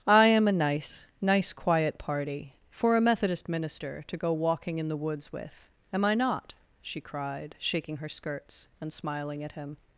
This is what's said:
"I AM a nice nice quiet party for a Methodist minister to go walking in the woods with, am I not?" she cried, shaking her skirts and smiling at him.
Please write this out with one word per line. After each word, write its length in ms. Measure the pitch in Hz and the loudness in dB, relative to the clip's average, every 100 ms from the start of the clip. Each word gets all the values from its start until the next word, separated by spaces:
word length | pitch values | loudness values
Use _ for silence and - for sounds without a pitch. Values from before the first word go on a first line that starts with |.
| - | 8
"I 180 | 214 220 | 8 8
AM 200 | 220 214 | 6 4
a 40 | |
nice 540 | 190 147 147 - - - _ | 4 2 0 -2 -10 -12 _
nice 320 | 196 196 185 | 2 4 2
quiet 460 | - - 165 156 - | 0 2 2 2 -2
party 560 | - 143 143 143 139 _ _ | -4 -4 -4 -8 -10 _ _
for 240 | - 233 | 0 2
a 60 | 226 | 4
Methodist 480 | 226 226 190 175 - | 4 2 0 -2 -2
minister 560 | 165 156 - 139 147 147 | -4 -2 -6 -8 -10 -10
to 100 | 165 | -4
go 140 | 170 | -2
walking 480 | 160 165 160 - 160 | 0 0 0 -2 -4
in 80 | 156 | -2
the 80 | |
woods 380 | 151 156 151 - | -2 -4 -6 -8
with, 320 | - - - - _ _ | -10 -12 -16 -20 _ _
am 120 | 190 | 0
I 100 | 202 | 2
not?" 400 | 214 254 196 - - _ _ | 2 0 -2 -8 -20 _ _
she 200 | - 160 | -12 -12
cried, 560 | - 147 139 143 151 - | -8 -8 -6 -8 -10 -8
shaking 380 | - 170 156 151 | -4 -4 -4 -10
her 100 | 151 | -8
skirts 600 | - 156 143 - - - _ | -8 -6 -8 -8 -10 -10 _
and 140 | 156 | -10
smiling 500 | - 151 147 147 147 | -6 -6 -4 -6 -6
at 160 | 147 156 | -8 -8
him. 180 | 143 147 _ | -12 -12 _